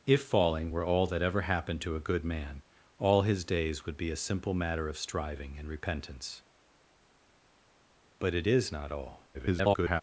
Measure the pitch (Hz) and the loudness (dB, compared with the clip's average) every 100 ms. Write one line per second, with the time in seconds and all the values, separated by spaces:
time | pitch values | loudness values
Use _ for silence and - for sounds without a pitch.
0 | - 135 - 104 85 80 82 82 85 90 | 4 2 4 4 4 2 -2 -2 2 4
1 | 92 87 90 98 87 87 - 82 87 80 | 4 2 2 0 0 -2 -2 -4 -4 -4
2 | 78 90 80 80 71 71 - _ _ _ | -2 -2 -2 -4 -6 -10 -16 _ _ _
3 | 98 101 101 98 85 87 80 78 - 73 | 4 6 4 0 0 0 0 -4 -8 -6
4 | 82 76 - 95 98 92 85 82 78 78 | -4 -4 -4 -4 -2 -2 -2 -2 -4 -6
5 | - 90 76 71 69 73 73 78 - 78 | -6 -4 -4 -6 -10 -10 -10 -6 -4 -4
6 | 71 67 - - _ _ _ _ _ _ | -8 -12 -12 -14 _ _ _ _ _ _
7 | _ _ _ _ _ _ _ _ _ _ | _ _ _ _ _ _ _ _ _ _
8 | _ _ 95 87 87 127 - 76 73 73 | _ _ 0 2 2 2 2 -6 -6 -8
9 | 64 - - - - 87 101 98 87 85 | -8 -14 -16 -4 0 2 4 4 2 2